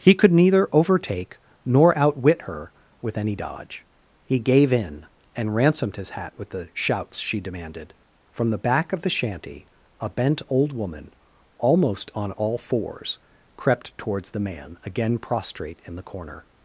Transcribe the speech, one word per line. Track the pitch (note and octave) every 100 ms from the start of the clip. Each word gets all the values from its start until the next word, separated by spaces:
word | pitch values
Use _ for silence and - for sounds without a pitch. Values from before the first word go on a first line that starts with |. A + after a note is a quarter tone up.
He | F#3+
could | G3 G3+
neither | E3+ F#3 F#3+ G3
overtake | G3 F3 F#3 - F2+ F#2 - _ _
nor | B2+ B2 E3+
outwit | D#3+ D3 D3 C3 E3
her | - D#2 D2+ _ _ _
with | A#2 G#2+
any | G#2+
dodge. | G2+ D2+ C#2 - - _ _ _ _
He | _ C3+
gave | A2+ C3 C#3+
in, | B2 F2+ D2 D2+ _ _
and | - G#2+
ransomed | G#2+ C#3 D3+ A2 G2
his | F#2+
hat | - F2+ -
with | G2
the | F#2+ E2
"shouts" | - - G#2+ - -
she | - G#2+
demanded. | F#2 F2 E2+ D#2+ D#2 - _ _ _
From | - A#2
the | G#2
back | A#2 C3+ E3+
of | F3
the | F#3
shanty, | - A2+ F2 - C#2+ _ _ _ _
a | G#2+
bent | - C3 D3 -
old | C3 D3
woman, | C3 G2 D2+ D#2 _ _ _ _ _
almost | A#2+ E3+ C#3+ G2 -
on | A2 G2+
all | - G#2+ A#2+
fours, | - A#2+ E2+ - - - _ _ _ -
crept | - B2 - -
towards | A#2 G2 F2
the | G#2+
man, | G2+ D#2+ D2 E2+
again | - F#2 A2+ A#2
prostrate | - A#2 - - D#2 E2+ -
in | E2+
the | -
corner. | F#2+ D#2 D#2 - _